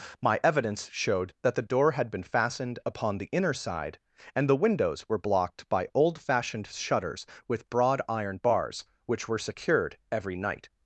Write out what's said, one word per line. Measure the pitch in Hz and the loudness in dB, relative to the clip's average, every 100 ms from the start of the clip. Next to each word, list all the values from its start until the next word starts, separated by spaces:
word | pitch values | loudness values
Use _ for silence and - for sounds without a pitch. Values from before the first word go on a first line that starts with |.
| - - | -20 -4
My | 120 110 | 0 4
evidence | 160 151 113 104 - | 4 2 -2 -4 -8
showed | - - 95 95 _ | -4 0 0 -2 _
that | 127 | 0
the | 127 | 0
door | 113 127 147 | 0 4 4
had | 147 117 | 2 -4
been | 101 | -6
fastened | - 120 117 - 123 120 - | -2 0 0 -2 -8 -4 -6
upon | - 110 101 | -2 -2 -2
the | 95 | -2
inner | 165 185 | 0 0
side, | - - 85 73 - _ _ - | -2 -4 -4 -6 -10 _ _ -6
and | 131 139 | 0 4
the | |
windows | 139 214 190 92 69 - | 4 4 4 2 0 -4
were | 107 | -2
blocked | 104 98 90 - - | 2 2 2 -6 -2
by | 95 90 | 0 2
old | 123 165 165 | 2 2 2
fashioned | - 127 - 110 | 0 0 0 -8
shutters | 101 - - 123 90 - - - - | -8 -10 -2 0 -2 -8 -14 -20 -6
with | 117 - | -6 -2
broad | 120 123 135 - | 2 2 2 -2
iron | 113 101 95 | -2 -4 0
bars, | 120 110 65 - - _ | 2 2 0 -8 -16 _
which | - 113 - | -4 -4 -2
were | 113 | -4
secured | - - - 151 80 - _ | -4 -6 0 2 0 -8 _
every | 110 95 | -6 -4
night. | 90 98 76 - _ | -4 -4 -4 -12 _